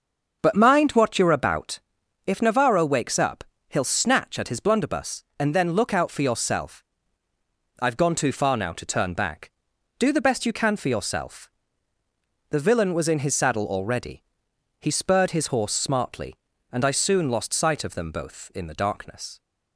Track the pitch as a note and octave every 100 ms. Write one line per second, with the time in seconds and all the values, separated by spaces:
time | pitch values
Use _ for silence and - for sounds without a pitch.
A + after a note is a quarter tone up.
0 | _ _ _ _ D#3 F#3+ A#3 C#4+ D4+ A#3
1 | A3 - F3 C#3+ G#2+ D#2 - - _ _
2 | _ _ - G3 A3+ A3+ C#4 F#3+ D#3 C3+
3 | - - A2 - - _ _ D#3 B2+ -
4 | A#3 C4 - - G2+ A#2 G3 A3 D3+ D#2+
5 | - - _ - D3 E3+ F3 E3+ A#3+ F#3+
6 | E3 - C#3 A2+ - G2+ D2 - _ _
7 | _ _ _ _ _ _ _ _ B2 A#2+
8 | E3+ E3 C#3+ - C#3 B2 F2+ E2+ - A#2+
9 | F#2 F2+ G2 D2+ - _ _ _ _ _
10 | C4 D4 C4+ B3+ A#3+ - A3 G#3 C#3+ A2
11 | - E2+ B1+ - - _ _ _ _ _
12 | _ _ _ _ _ D3+ D3+ A#3+ G3 E3+
13 | D#3 D#3 C#3 - C3+ A2 G#2 F#2+ G2 A#2+
14 | - C#2 _ _ _ _ _ _ D3+ -
15 | - F#3 F#3 E3 C#3+ B2 G#2 - - C3
16 | A2+ - C2+ - _ _ _ B2 C#3 C#3
17 | - F#3+ D3 A#2 - - E3 D3+ G2+ -
18 | E2 D#2+ C2+ - - G2 E2 D2+ G2+ -
19 | - - - - _ _ _